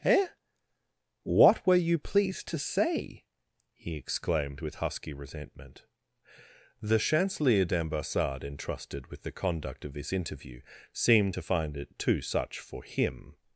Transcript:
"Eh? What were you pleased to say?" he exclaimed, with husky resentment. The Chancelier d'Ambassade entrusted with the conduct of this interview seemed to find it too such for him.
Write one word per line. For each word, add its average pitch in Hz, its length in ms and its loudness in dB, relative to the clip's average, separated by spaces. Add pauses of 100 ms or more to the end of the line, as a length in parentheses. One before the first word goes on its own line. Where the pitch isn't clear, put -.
"Eh? 349 240 4 (960)
What 101 440 6
were 185 80 6
you 170 240 2
pleased - 480 -2
to - 100 -4
say?" 202 680 -2 (480)
he 82 220 -6
exclaimed, 73 680 -2
with 78 140 -4
husky 78 380 -4
resentment. 69 720 -12 (960)
The 107 160 2
Chancelier 143 680 2
d'Ambassade 80 760 0
entrusted 71 640 -6
with - 140 -10
the 76 100 -8
conduct 78 540 -4
of 71 80 -6
this 73 180 -6
interview 71 500 -6 (300)
seemed 104 440 4
to 87 100 -4
find 80 340 0
it 71 220 -8
too 87 240 0
such - 380 -4
for - 240 -12
him. 65 540 -4 (180)